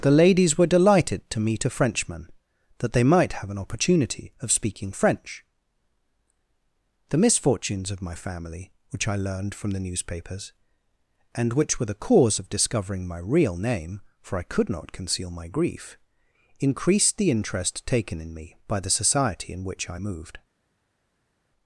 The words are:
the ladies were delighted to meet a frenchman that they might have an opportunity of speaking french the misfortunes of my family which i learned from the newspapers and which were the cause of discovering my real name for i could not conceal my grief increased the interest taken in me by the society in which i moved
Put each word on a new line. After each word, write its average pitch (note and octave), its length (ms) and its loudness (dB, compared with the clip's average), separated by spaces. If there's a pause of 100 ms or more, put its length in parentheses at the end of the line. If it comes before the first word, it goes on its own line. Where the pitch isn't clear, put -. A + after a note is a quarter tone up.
the C#3 100 6
ladies F3 460 6
were F3 80 6
delighted F3+ 640 4
to - 100 -4
meet A2 240 0
a B2+ 60 0
frenchman F2 640 -2 (480)
that A#2+ 140 -4
they B2 100 4
might D#3+ 300 4
have G2 180 -8
an G2+ 80 -6
opportunity A#2+ 800 0
of A2+ 100 -8
speaking G2 440 -2
french - 500 -2 (1700)
the C#3 80 0
misfortunes A2 760 2
of F#2+ 100 -8
my F2 140 -8
family E2+ 560 -10 (200)
which - 180 -4
i G2+ 80 0
learned G2 360 -4
from - 180 -6
the F#2+ 80 -4
newspapers F#2 760 -8 (840)
and A#2+ 160 0
which D3 300 0
were B2 40 -2
the G#2 160 -8
cause D3 380 6
of F#2+ 100 -10
discovering G2 600 -4
my F2 100 -8
real G#2+ 380 2
name F#2+ 440 -4 (220)
for - 160 -6
i - 160 -8
could A3 160 2
not D#2+ 220 -8
conceal F2+ 400 -6
my E2+ 160 -12
grief - 500 -6 (640)
increased F3 580 2
the F#3+ 140 2
interest G2+ 520 -4
taken G#2 360 -2
in D#2+ 120 -12
me D#2+ 220 -16 (140)
by G#2 100 -2
the F#2 160 -2
society A2 580 -2
in F#2 120 -8
which - 260 -8
i F2 80 -10
moved F2+ 440 -10 (1300)